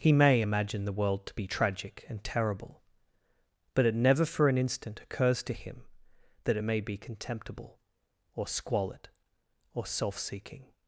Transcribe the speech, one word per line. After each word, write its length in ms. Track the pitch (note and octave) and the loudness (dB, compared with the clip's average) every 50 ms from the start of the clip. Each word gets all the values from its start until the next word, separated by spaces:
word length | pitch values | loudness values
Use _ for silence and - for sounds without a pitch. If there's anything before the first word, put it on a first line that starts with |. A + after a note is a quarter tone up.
He 100 | - D#3+ | 6 6
may 300 | D3 C#3+ C#3+ C#3+ C3+ A#2 | 8 8 8 8 6 4
imagine 460 | G#2+ G#2 G#2 G#2 G#2 G2+ - G2+ G2+ | 4 2 0 0 0 -2 -4 -4 -4
the 80 | G2+ G2 | -4 0
world 320 | G#2 G#2 G2+ G2 G2 - | 0 2 0 0 -2 -4
to 80 | - - | -8 -6
be 120 | - | -6
tragic 600 | G2 F#2 - - A2 G2+ F#2+ - - G2 _ - - | -6 -6 0 0 0 0 0 -4 -10 -12 _ -16 -12
and 160 | - A2+ G#2 | -10 -12 -10
terrible, 600 | - - - A#2 A2+ G#2+ G2+ F#2+ - - - _ _ _ _ _ _ _ _ _ _ _ _ _ _ _ _ _ _ _ | -8 -4 -2 0 0 0 -2 -4 -8 -16 -16 _ _ _ _ _ _ _ _ _ _ _ _ _ _ _ _ _ _ _
but 140 | _ - B2 | _ 4 4
it 80 | A#2 A2 | 4 4
never 320 | A#2 A#2+ C3 C3+ C#3+ E3 | 4 4 4 6 4 2
for 200 | D#3 - - D3+ | -2 2 2 4
an 120 | C#3 C3 B2+ | 4 4 2
instant 420 | B2+ B2 - - - A2+ G#2 - | 0 -2 -4 -6 -10 -12 -12 -12
occurs 400 | - _ - - C3 B2+ B2 - - | -14 _ -2 2 2 2 2 0 -4
to 100 | - A#2+ | -8 -8
him 300 | - - G2+ - - - - - - - - - _ _ _ _ _ _ | -8 -8 -12 -12 -14 -16 -20 -20 -20 -20 -20 -20 _ _ _ _ _ _
that 100 | B2 A2 | -2 -2
it 60 | G#2+ | 0
may 220 | G#2+ A2 A2 A2 | 0 -2 -2 -2
be 180 | G2+ G#2 G2+ G2+ | -2 -4 -8 -8
contemptible 800 | - - A2+ G#2 - - A#2 G#2+ - - - - - - - _ _ _ _ _ _ _ _ _ _ _ _ | -8 -12 -12 -10 -8 -8 -8 -8 -8 -12 -12 -12 -14 -16 -18 _ _ _ _ _ _ _ _ _ _ _ _
or 140 | - G2+ - | -6 -6 -4
squalid 600 | - - - - B2 G#2 G2 F#2 - - - - _ _ _ _ _ _ _ _ _ _ _ _ | -6 -8 -4 -2 -2 -2 -2 -2 -6 -12 -18 -20 _ _ _ _ _ _ _ _ _ _ _ _
or 140 | _ A#2+ A2 | _ -8 -6
self 320 | - - - A#2+ G#2 G2 - | -6 -4 -4 -4 -4 -4 -6
seeking. 560 | - - G2+ G2 _ - - - - _ _ _ _ | -10 -8 -10 -10 _ -14 -16 -16 -18 _ _ _ _